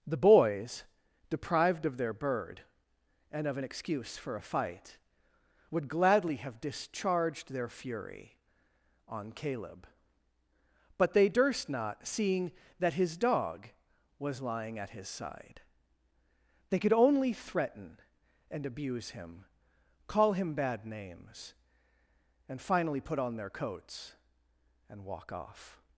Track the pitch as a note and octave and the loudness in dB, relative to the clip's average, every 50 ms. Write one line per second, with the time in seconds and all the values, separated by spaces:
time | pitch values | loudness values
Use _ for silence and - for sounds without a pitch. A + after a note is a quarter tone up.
0 | _ - D#3 C3 C#3+ G3 A3 F#3 B2 G#2+ G2+ G2 A2 B2 - - - _ _ _ | _ -4 -2 6 10 10 10 10 10 6 2 -2 -4 -8 -10 -12 -14 _ _ _
1 | _ _ _ _ _ _ D#3+ - - - F3 D#3+ E3 F3+ F3+ D#3+ D#3 D#3 B2+ B2 | _ _ _ _ _ _ -6 -6 -2 0 4 4 4 4 2 2 -2 -4 -2 -2
2 | B2 A2+ G#2+ G#2+ C#3+ C#3+ B2+ A2 F2+ E2+ G2 G2 - _ _ _ _ _ _ _ | -4 -4 -2 -4 -2 -2 -2 -2 -4 -6 -12 -16 -18 _ _ _ _ _ _ _
3 | _ _ _ _ _ _ - D3+ D3+ D3 C3 C#3 C3+ B2 - - - - D#3+ C3+ | _ _ _ _ _ _ -8 -4 -4 -4 -4 -4 -6 -6 -8 -10 -4 -2 -2 -2
4 | A2+ - - - - - A#2 G#2 - - - D3 A#2+ F2+ F2 F#2 - - - _ | -4 -8 -12 -10 -8 -6 -6 -6 -6 -4 -2 -2 -2 -2 -6 -10 -16 -20 -20 _
5 | _ _ _ _ _ _ _ _ _ _ _ _ _ _ D#3 E3 D3 A#2+ D3+ E3 | _ _ _ _ _ _ _ _ _ _ _ _ _ _ -4 -4 -4 -4 -2 2
6 | F3+ F#3 G3+ G#3 F3+ E3 D3 A2 G#2 C3 A2 A2+ - D3 - - - - - - | 6 6 6 6 4 0 -4 -4 -6 -10 -10 -6 -8 -8 -8 -8 -12 -12 -10 -4
7 | - G3 F3+ E3+ E3 E3 C#3+ - - - C3+ B2+ A#2+ A2+ - - - C3 A#2 G#2+ | 0 0 2 2 2 0 -2 -4 -12 -8 -6 -6 -6 -6 -8 -10 -8 -8 -6 -6
8 | F#2+ - G2 G2 G2 G#2+ _ _ _ _ _ _ _ _ _ _ _ _ _ _ | -8 -10 -12 -14 -18 -20 _ _ _ _ _ _ _ _ _ _ _ _ _ _
9 | _ - A2+ G#2+ G#2 A2 A2+ - D#3 D3 C3+ A#2 F#2+ E2 E2+ F2+ - - _ _ | _ -10 -10 -10 -8 -10 -10 -6 -4 -4 -4 -4 -6 -10 -12 -16 -20 -20 _ _
10 | _ _ _ _ _ _ _ _ _ _ _ _ _ _ _ _ _ _ - - | _ _ _ _ _ _ _ _ _ _ _ _ _ _ _ _ _ _ 2 2
11 | F3+ E3+ - G#3 G3 G3+ D#3+ A#3 C4 C#4 A#3+ - - - C#3 A#2+ A2 G#2+ G#2 _ | 2 4 8 6 6 8 6 4 4 4 2 -2 -4 -4 -4 -4 -4 -6 -6 _
12 | - - - - G#3+ F#3+ F#3+ F#3 F3+ E3 - - - - _ _ F3+ E3+ C3+ E3+ | -10 -8 -4 0 0 2 2 0 0 -4 -6 -14 -20 -20 _ _ 0 0 2 2
13 | F#3 E3 D#3+ E3+ A#3 B3 A#3 D3 G#2+ E2 E2 F2 G2 - _ _ _ _ _ _ | 0 0 0 0 2 4 4 2 2 -2 -6 -10 -14 -20 _ _ _ _ _ _
14 | _ _ _ _ C#3 C#3+ C3+ B2 C3+ A#2+ A2+ A2+ A2 A2+ A2+ G#2+ G2+ - - G#2 | _ _ _ _ -4 -4 -4 -4 -4 -4 -4 -4 -4 -6 -6 -8 -8 -8 -10 -12
15 | F#2 - - - G#2 D2+ - - - - - - - _ _ _ _ _ _ _ | -12 -12 -10 -8 -8 -10 -10 -12 -18 -20 -20 -20 -20 _ _ _ _ _ _ _
16 | _ _ _ _ _ _ _ _ _ _ _ _ _ _ G3+ F3+ - G#3+ A3 A3+ | _ _ _ _ _ _ _ _ _ _ _ _ _ _ -2 2 4 4 8 8
17 | A#3 C#4 D4 C4+ C4 B3+ G#3 - - - - F3 C#3+ - - G#2+ G2 D#2+ - - | 8 8 8 6 2 0 -2 -4 -10 -4 -2 -2 -2 -2 -6 -12 -16 -16 -18 -20
18 | _ _ _ _ _ _ _ _ _ _ E3 D#3 C#3 C#3 A#2 C#3 D3 C3 B2 A#2+ | _ _ _ _ _ _ _ _ _ _ -8 -6 -6 -6 -6 -6 -6 -4 -4 -6
19 | G#2+ - - A2+ F2 E2+ E2+ F2 F#2+ _ _ _ _ _ _ _ _ _ _ _ | -8 -10 -12 -12 -14 -14 -14 -18 -20 _ _ _ _ _ _ _ _ _ _ _
20 | _ - - G#3+ G#3+ G#3+ G3 F3+ G3 E3 D3+ D3 C#3 B2+ A#2+ G#2+ G#2 - - A2 | _ -2 4 4 4 6 4 2 0 -2 -2 -2 -2 -2 -2 -4 -6 -10 -10 -10
21 | G2+ F#2 E2+ F2+ F#2+ G2+ A2 - - - - _ _ _ _ _ _ _ _ _ | -10 -10 -12 -14 -18 -20 -18 -18 -18 -18 -20 _ _ _ _ _ _ _ _ _
22 | _ _ _ _ _ _ _ _ _ - C3 B2+ - - F#3+ F3+ E3+ D#3+ D3 C3+ | _ _ _ _ _ _ _ _ _ -14 -12 -12 0 2 2 2 2 2 -2 -4
23 | - - D#3 C3+ B2+ B2 A#2 A2 G#2 G2 - - D3 A#2 F#2 D#2+ _ - - - | -4 -2 -2 -2 -2 -2 -4 -6 -8 -8 -6 -6 -6 -6 -6 -8 _ -16 -16 -16
24 | - - - _ _ _ _ _ _ _ _ _ _ _ _ _ _ _ G#2+ G2+ | -16 -18 -20 _ _ _ _ _ _ _ _ _ _ _ _ _ _ _ -16 -12
25 | F#2+ F#2+ F#2+ E2 - - G2 F2 D2+ - - - - - - _ _ _ _ | -8 -8 -8 -8 -8 -10 -10 -10 -10 -12 -16 -20 -20 -20 -20 _ _ _ _